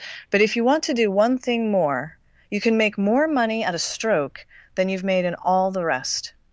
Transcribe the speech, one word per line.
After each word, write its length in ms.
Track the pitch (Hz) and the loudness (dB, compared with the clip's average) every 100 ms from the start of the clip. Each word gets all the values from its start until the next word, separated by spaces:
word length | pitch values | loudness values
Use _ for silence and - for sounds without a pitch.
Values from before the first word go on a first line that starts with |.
| - - - | -16 -18 -2
But 100 | 202 | 2
if 140 | 214 | 2
you 80 | 240 | 2
want 200 | 233 311 | 2 2
to 100 | 311 | 0
do 160 | 240 214 | 0 0
one 260 | 196 226 262 | 2 2 0
thing 320 | - 233 220 | -2 -2 0
more, 480 | 196 151 131 151 - _ _ _ | 2 2 -2 -6 -14 _ _ _
you 120 | 208 | -2
can 160 | 233 220 | 2 2
make 200 | 214 208 | 2 0
more 300 | 202 247 320 | 2 2 2
money 380 | 285 226 220 | 2 0 -2
at 100 | 190 | -2
a 40 | 170 | -4
stroke 680 | - - 226 180 139 - - - - | -6 -4 0 0 0 -8 -20 -20 -10
than 120 | - 190 | -2 -2
you've 160 | 190 | 0
made 220 | 190 185 | 0 0
in 100 | 180 | 0
all 360 | 170 - 185 190 | -2 0 2 0
the 120 | 190 | -2
rest." 500 | 165 131 - - - _ _ | -2 -2 -4 -8 -10 _ _